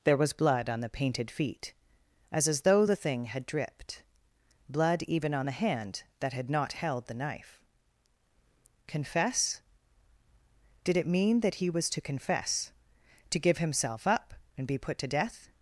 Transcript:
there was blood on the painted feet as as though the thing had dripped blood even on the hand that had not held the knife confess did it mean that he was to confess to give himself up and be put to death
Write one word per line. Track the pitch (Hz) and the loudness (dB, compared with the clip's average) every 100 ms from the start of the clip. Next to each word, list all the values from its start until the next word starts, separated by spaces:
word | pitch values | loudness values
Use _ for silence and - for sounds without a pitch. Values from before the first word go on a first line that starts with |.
there | - 139 | 4 4
was | 147 | 2
blood | - 151 123 117 | 2 2 2 0
on | 113 | -4
the | 117 | -6
painted | - 135 123 117 | -2 -2 -2 -6
feet | - 143 - - _ _ _ _ _ _ | -4 -4 -4 -14 _ _ _ _ _ _
as | 156 151 | 0 0
as | 147 | 2
though | 190 202 208 | 6 6 6
the | 202 | 2
thing | 156 123 120 | 0 -4 -4
had | 131 123 | -6 -4
dripped | 151 123 _ - - _ _ _ _ _ _ - | -4 -4 _ -16 -16 _ _ _ _ _ _ -6
blood | 139 165 170 | 0 2 2
even | 160 165 151 | 0 0 0
on | 143 135 | 0 -2
the | 127 | -2
hand | 214 127 104 - - _ | 0 0 -4 -10 -14 _
that | 135 | -6
had | 127 123 | -4 -2
not | 147 139 | 0 -2
held | - 170 123 120 | -4 -4 -4 -6
the | 117 | -6
knife | 143 110 - - _ _ _ _ _ _ _ _ _ _ _ _ - | -6 -8 -14 -20 _ _ _ _ _ _ _ _ _ _ _ _ -8
confess | 156 139 170 208 - - - _ _ _ _ _ _ _ _ _ _ _ _ | -6 -2 0 0 0 -2 -4 _ _ _ _ _ _ _ _ _ _ _ _
did | - 175 | 0 2
it | 170 | 2
mean | 180 202 233 | 2 4 4
that | 214 - | 2 0
he | 180 | 0
was | 170 160 | 0 -2
to | - | -4
confess | - 139 - 170 - - - _ _ _ _ - _ | -4 -6 -2 -2 -2 -4 -6 _ _ _ _ -20 _
to | 165 | 2
give | 175 165 | 2 2
himself | 165 143 123 113 196 | 0 0 -2 -2 2
up | 214 - - - - | 0 -2 -20 -16 -8
and | 131 | -4
be | 139 | -2
put | - - | -4 -6
to | 131 | -2
death | 139 220 - - _ | -2 -2 -6 -20 _